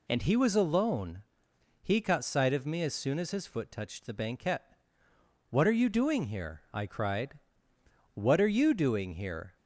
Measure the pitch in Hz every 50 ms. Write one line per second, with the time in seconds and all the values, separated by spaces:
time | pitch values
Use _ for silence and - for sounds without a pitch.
0 | _ - 120 120 - 151 208 240 269 233 185 214 196 156 151 180 214 233 180 110
1 | 95 85 82 95 - _ _ _ _ _ _ _ _ _ _ _ _ - 196 226
2 | 214 - 180 135 123 - - 143 131 131 135 139 127 147 160 175 170 143 - -
3 | - 135 139 160 180 - - 202 - - - 113 104 _ - 110 107 - - -
4 | _ - 104 104 110 113 123 - - 180 175 - _ _ _ _ _ _ _ _
5 | _ _ _ _ _ _ _ _ _ _ - 127 156 202 226 226 247 240 196 226
6 | 254 302 311 254 151 101 107 95 87 80 80 78 _ _ - 107 104 98 - -
7 | 107 101 98 104 127 139 - 147 _ _ _ _ _ _ _ _ _ _ _ _
8 | _ _ _ 107 101 120 147 180 202 214 202 233 285 311 285 190 151 131 110 101
9 | 95 92 82 82 101 95 82 82 87 92 _ _ _